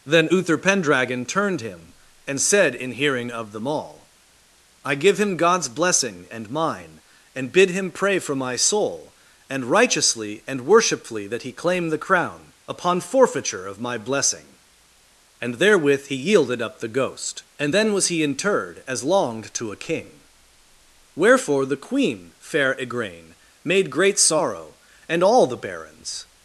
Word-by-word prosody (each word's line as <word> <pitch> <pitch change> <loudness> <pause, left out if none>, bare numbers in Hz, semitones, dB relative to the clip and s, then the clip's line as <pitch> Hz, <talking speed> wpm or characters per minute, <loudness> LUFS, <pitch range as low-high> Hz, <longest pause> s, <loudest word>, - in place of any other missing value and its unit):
Then 160 +2 +4
Uther 175 -3 +2
Pendragon 145 -10 +1
turned 190 +3 -1
him, 90 -6 -14 0.3
and 140 -1 -4
said 200 -10 +5
in 125 0 -8
hearing 125 -2 -1
of 115 -2 -10
them 110 - -9
all, - - -7 0.8
I 140 +2 0
give 195 +8 +3
him 205 -4 0
God's 170 -3 +2
blessing 130 - +1
and 115 -1 -13
mine, 95 - -5 0.3
and 130 -1 -7
bid 190 0 +6
him 185 -1 -4
pray 190 +3 0
for 145 -3 -5
my 130 -2 -4
soul, 475 - 0 0.3
and 135 -1 -5
righteously 120 - +2
and 135 -2 -8
worshipfully 120 - +3
that 120 +2 -8
he 125 - -11
claim 175 -1 -2
the 155 -1 -3
crown, 110 - -1
upon 180 0 -2
forfeiture 245 - +1
of 100 +3 -13
my 120 0 -5
blessing; 135 +5 -2 0.8
and 120 +1 -5
therewith 145 - +3
he 140 - -5
yielded 130 - +1
up 110 - -8
the 115 - -8
ghost, - - -5 0.2
and 145 +4 -2
then 215 +1 +3
was 195 0 +3
he 170 -2 -1
interred 155 +8 -2
as 130 -2 -5
longed 125 - -1
to 115 -4 -6
a - - -12
king. 160 -1 -9 0.9
Wherefore 145 - +4
the 140 +1 -4
queen, 110 - -3
fair 135 -5 0
Igraine, 105 -10 -9 0.3
made 190 +4 +2
great 195 +1 +2
sorrow, - - +3 0.3
and - - +1
all - - +6
the - - -8
barons. - - -11
140 Hz, 155 wpm, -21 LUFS, 120-185 Hz, 0.9 s, bid